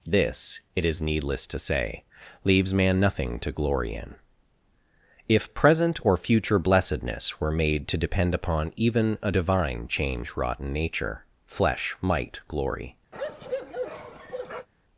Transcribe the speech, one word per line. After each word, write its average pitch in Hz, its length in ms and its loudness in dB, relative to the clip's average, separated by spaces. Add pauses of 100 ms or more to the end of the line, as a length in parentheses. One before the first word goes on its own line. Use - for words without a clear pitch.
This, 82 580 0 (140)
it 87 80 0
is 82 180 2
needless 76 460 0
to 73 120 -4
say, 62 460 -2 (380)
leaves 95 300 4
man 95 260 4
nothing 65 400 0
to 78 120 -4
glory 69 420 -2
in. 57 220 -12 (1120)
If - 240 2
present 165 500 4
or 95 140 6
future 110 420 2
blessedness 80 800 2
were 78 120 0
made 78 380 0
to - 80 0
depend 85 360 0
upon 80 420 -2
even 110 460 0
a 104 100 -2
divine 85 580 0
change 62 500 -4
wrought 62 220 -4
in 69 120 -6
nature, 71 540 -4 (200)
flesh - 560 -2
might 82 460 -2
glory. 67 500 -6 (2000)